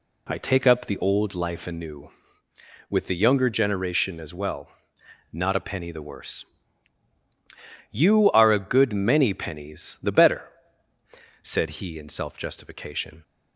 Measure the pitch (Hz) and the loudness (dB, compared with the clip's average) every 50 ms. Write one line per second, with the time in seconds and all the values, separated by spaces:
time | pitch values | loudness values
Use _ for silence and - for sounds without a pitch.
0 | _ _ _ _ _ - 85 85 - - 131 131 - 131 123 127 - - 104 - | _ _ _ _ _ -8 -8 -6 0 0 0 4 6 4 4 4 0 -6 -4 0
1 | 90 98 98 104 104 98 - 90 87 85 87 85 - 90 85 82 85 78 76 71 | 0 0 2 2 0 -2 -2 -4 -4 -4 -4 -6 -8 -8 -8 -6 -8 -8 -10 -12
2 | 69 - - _ _ _ _ _ _ _ _ - - - - - - _ 98 95 | -14 -18 -20 _ _ _ _ _ _ _ _ -20 -20 -20 -20 -20 -10 _ -2 -2
3 | - - 92 85 101 120 139 131 131 123 110 - 107 101 101 92 92 90 87 - | 0 0 0 4 4 4 6 4 2 0 2 0 0 0 0 -2 -2 -2 -2 -4
4 | - 95 87 82 80 78 87 90 101 95 78 71 71 _ - _ _ _ _ _ | -4 -4 -6 -10 -10 -10 -6 -6 -4 -4 -4 -6 -10 _ -20 _ _ _ _ _
5 | _ - - _ _ _ - 82 90 95 98 95 - - 98 92 87 85 80 80 | _ -20 -20 _ _ _ -6 -2 -2 0 0 0 -2 -4 -6 -6 -6 -6 -8 -8
6 | 73 73 69 65 - - - - - _ _ _ _ _ _ _ _ _ _ _ | -8 -8 -12 -10 -10 -12 -12 -12 -14 _ _ _ _ _ _ _ _ _ _ _
7 | _ _ _ _ _ _ _ _ _ _ - - - - - - _ _ - 107 | _ _ _ _ _ _ _ _ _ _ -20 -20 -20 -20 -20 -20 _ _ -2 2
8 | 151 196 220 214 214 202 - 110 110 110 107 101 95 - - 131 139 117 107 98 | 4 4 6 6 4 6 6 6 6 6 6 2 0 2 4 4 4 4 2 0
9 | 98 107 131 156 143 107 95 - - - 78 73 73 76 78 78 - - - _ | 2 2 4 4 4 2 0 -2 -6 -8 -8 -8 -10 -12 -12 -12 -12 -12 -12 _
10 | - 101 98 - 170 151 87 - - - _ _ _ _ _ _ _ _ _ _ | -4 2 6 6 6 6 4 0 -8 -18 _ _ _ _ _ _ _ _ _ _
11 | _ _ - - - _ _ _ - - - 92 82 78 - - 98 87 80 78 | _ _ -20 -20 -20 _ _ _ -10 -2 0 0 0 -2 -4 -8 -8 -8 -8 -8
12 | 76 73 - - 80 73 - - - 80 - - - - 78 - - 76 71 - | -10 -8 -6 -6 -6 -8 -8 -8 -8 -8 -8 -8 -12 -16 -16 -12 -12 -10 -8 -8
13 | - - 76 80 78 _ _ _ _ _ _ | -10 -10 -14 -20 -20 _ _ _ _ _ _